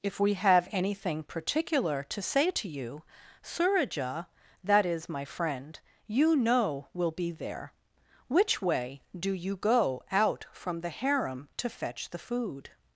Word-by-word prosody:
If 200 Hz, 0 st, -3 dB
we 205 Hz, 0 st, +4 dB
have 185 Hz, -2 st, +6 dB
anything 190 Hz, -5 st, -1 dB
particular 170 Hz, -, 0 dB
to 205 Hz, -, -4 dB
say 275 Hz, -, +3 dB
to 225 Hz, -, -2 dB
you, 145 Hz, -1 st, -8 dB, 0.4 s
Surajah 190 Hz, -, 0 dB, 0.4 s
that 205 Hz, +1 st, +6 dB
is 170 Hz, -2 st, -2 dB
my 140 Hz, 0 st, -5 dB
friend, 150 Hz, -1 st, -4 dB, 0.3 s
you 295 Hz, +9 st, +4 dB
know 230 Hz, -, +2 dB
will 175 Hz, -2 st, 0 dB
be 170 Hz, +1 st, -3 dB
there. 160 Hz, -, -8 dB, 0.5 s
Which 380 Hz, -, +4 dB
way 135 Hz, -7 st, -1 dB, 0.2 s
do 195 Hz, +3 st, -1 dB
you 190 Hz, +1 st, -3 dB
go 210 Hz, -, +2 dB
out 205 Hz, +3 st, +3 dB
from 170 Hz, -2 st, -6 dB
the 175 Hz, -, -3 dB
harem 170 Hz, -, -1 dB
to 240 Hz, -, -1 dB
fetch 230 Hz, -, -6 dB
the -, -, -7 dB
food?" 230 Hz, -, -5 dB
185 Hz, 150 wpm, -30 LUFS, 155-230 Hz, 0.5 s, have